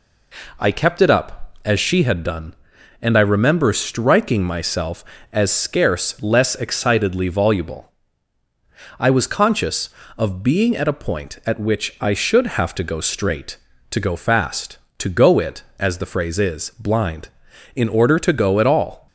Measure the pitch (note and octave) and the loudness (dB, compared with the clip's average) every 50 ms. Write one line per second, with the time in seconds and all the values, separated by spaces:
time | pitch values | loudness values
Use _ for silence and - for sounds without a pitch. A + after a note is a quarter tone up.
0 | _ _ _ _ _ _ - - - - - - - G#2 G2+ - D3+ F3 E3 - | _ _ _ _ _ _ -20 -20 -18 -20 -10 -2 -2 -2 0 2 0 0 2 4
1 | F#3+ D#3+ B2 F2 - - - - - - - - - G#2+ G#2 G2 - - F3+ F#3 | 4 4 4 2 2 -6 -10 -12 -12 -12 -12 -8 -2 0 0 0 0 0 2 2
2 | D3 B2 G2 E2+ E2 F2 E2 E2 D#2+ D#2+ - _ _ _ _ - - - _ _ | 2 2 0 -2 -4 -6 -8 -8 -10 -14 -16 _ _ _ _ -20 -20 -20 _ _
3 | - A#2 A2+ G#2+ G#2 G2+ G#2 G2+ A2+ C#3 E3 F3 D3 A2+ G2 - - - - - | -2 2 4 4 4 4 4 4 4 2 2 4 2 2 0 0 -6 -6 -6 -2
4 | A2+ B2+ D#3+ G#3+ A3 - B2 G#2 F#2 F2 E2+ E2+ D#2+ - - F#2+ E2 D#2+ E2+ - | 2 4 4 2 2 0 -2 0 0 -2 -2 -4 -6 -4 -4 -4 -4 -4 -8 -10
5 | - - - - - _ - G#2+ G#2 F#2+ - - - - - F3 F3 A#2 F2+ E2+ | -14 -20 -20 -20 -20 _ -2 0 0 0 0 -4 -6 -4 0 2 2 2 0 0
6 | - - - - G#2+ G#2 A2+ A#2+ C3 - - - B2 - - - - B2 A#2 A2 | -4 -8 -8 -6 -2 2 2 2 2 2 -2 -6 -6 -6 -6 -4 0 0 2 2
7 | G#2 F#2+ F2+ F#2 F#2 F2+ E2+ G2+ G2+ A2 A2 F#2 D#2+ D#2+ - C#2+ - _ _ _ | 2 0 0 -2 -2 -2 0 2 2 2 2 0 -2 -6 -10 -14 -16 _ _ _
8 | _ _ _ _ _ _ _ _ _ _ _ _ _ _ _ - - - - - | _ _ _ _ _ _ _ _ _ _ _ _ _ _ _ -20 -20 -20 -8 0
9 | A#2+ B2+ C3+ C3 - - - - G#3 A3+ A3 - - D#2+ - - - - _ - | 2 2 4 2 2 0 0 2 2 2 2 0 -2 -4 -4 -6 -8 -10 _ -20
10 | - - - - A2 G#2 F#2 F#2 G2+ B2 D#3 F#3+ A3+ A#3+ A3 - D3 D3+ C#3+ - | -20 -20 -4 -2 -2 -2 -2 -2 0 0 2 2 2 0 0 0 -2 -4 -4 -4
11 | - - F2 D2+ C#2+ C#2 - - _ - A2 - G#2 A2 G#2+ G2+ - - - _ | -4 -4 -4 -4 -6 -12 -16 -8 _ -4 -4 -2 0 0 0 0 -2 -10 -8 _
12 | - G#2 G2+ - - - - A#3+ B3+ A3 - - F2 D#2+ - - F2 E2 E2 D#2+ | -2 -2 -2 0 -2 2 2 2 2 2 -2 -2 -4 -2 -2 -6 -6 -4 -6 -4
13 | D2+ - - - G2+ F#2 D#2 C#2 C#2 - - _ _ _ _ _ _ _ - - | -4 -6 -4 -2 -2 -2 -2 -4 -8 -14 -18 _ _ _ _ _ _ _ -6 -4
14 | F#2+ F#2+ E2+ E2 - - A2+ A2 E2+ - - - - - - - _ _ _ _ | -2 -2 -4 -2 0 0 0 2 0 -2 -8 -10 -10 -12 -18 -20 _ _ _ _
15 | - G2+ F2 G#2 B2+ F3+ F3 A2 E2 D#2 D2 - - - _ - G2 F#2+ F2 F2 | -6 -4 4 6 6 6 6 4 0 -2 -8 -12 -20 -20 _ -4 -2 -2 -2 -2
16 | F#2 - - F#2+ E2+ E2+ E2 G2 G#2 F#2 D#2+ D2 - - _ - A2 G2+ G#2+ A2+ | -8 -4 -4 -4 -4 -2 -2 0 -2 -2 -2 -6 -12 -14 _ -8 -2 0 0 0
17 | G#2+ E2+ D#2+ D#2+ - - _ _ - - - - - - - B2 A#2+ A2 G#2 A2 | 0 -2 -6 -8 -14 -18 _ _ -20 -20 -20 -20 -20 -12 -2 -2 -2 0 4 4
18 | A#2 B2+ D#3 D#3+ - - D#3 A#2 G#2+ F#2+ F#2+ G#2 A2 B2+ D3+ D3+ F#2+ - - - | 4 4 4 2 2 0 2 2 2 2 4 4 4 4 4 2 0 -2 -6 -18
19 | - _ | -20 _